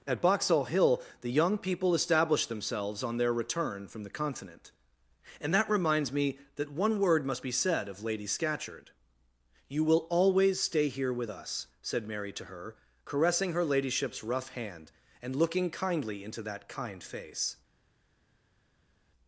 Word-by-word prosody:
At - - -1
Boxall - - +4
Hill - - +4 0.2
the 120 - -4
young 170 +10 +4
people 185 -2 0
established 160 -3 +4
themselves 105 -1 -3
on 120 -2 -2
their 120 0 +2
return 115 -4 -2
from 110 +1 -10
the 100 - -10
Continent. 130 - -6 0.7
And 150 +4 -2
that 215 +3 +4
reminds 155 - +2
me 140 -1 0 0.2
that 145 0 -4
one 205 +8 +1
word 165 -7 +4
must 135 -2 -3
be 130 - -5
said 130 - +2
of 100 +1 -10
Lady 110 -2 -3
Scatcherd. 155 +8 -3 0.8
"You 150 +3 0
will 160 +1 +4
always 190 +2 +5
stay 150 -5 +2
here 130 -1 -2
with 120 -2 -3
us," 105 -4 -6 0.2
said 110 -2 -3
Mary 105 -2 -5
to - - -8
her, - - -12 0.3
caressing 175 +5 +2
her 175 +1 +1
ladyship's 135 -6 0
rough 130 +3 -3
hand, 105 -11 -9 0.3
and 130 +2 -5
looking 170 +2 +2
kindly 145 - -3
into 110 +1 -8
that 100 -1 -8
kind 100 -7 -8
face. - - -4
140 Hz, 155 wpm, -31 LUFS, 110-170 Hz, 0.8 s, always